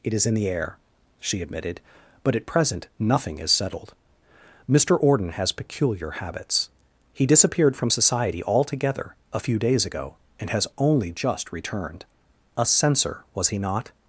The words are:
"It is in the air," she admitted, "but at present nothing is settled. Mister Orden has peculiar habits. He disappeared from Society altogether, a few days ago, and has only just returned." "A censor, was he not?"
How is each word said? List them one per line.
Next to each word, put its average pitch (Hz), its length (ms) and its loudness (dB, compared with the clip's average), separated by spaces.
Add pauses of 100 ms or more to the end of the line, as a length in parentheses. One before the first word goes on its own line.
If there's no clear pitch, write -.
"It 110 100 0
is 107 120 2
in 113 80 2
the 107 140 2
air," 87 320 -4 (400)
she 92 240 -4
admitted, 85 360 -8 (440)
"but 131 120 2
at 113 120 -2
present - 400 0 (140)
nothing 107 380 0
is 82 120 -4
settled. - 440 -2 (720)
Mister 147 300 4
Orden 131 360 2
has 95 200 -2
peculiar 90 600 -4
habits. - 580 -6 (440)
He 135 140 2
disappeared 151 480 4
from 117 160 -2
Society 113 560 0
altogether, 135 720 -2 (160)
a - 80 -4
few 113 180 0
days 113 280 2
ago, 69 320 -8 (200)
and - 140 -8
has 104 160 0 (100)
only 135 360 2
just - 400 -4
returned." 85 520 -8 (520)
"A 120 80 2
censor, - 580 0 (120)
was 95 140 0
he 101 100 -2
not?" 98 340 -2 (160)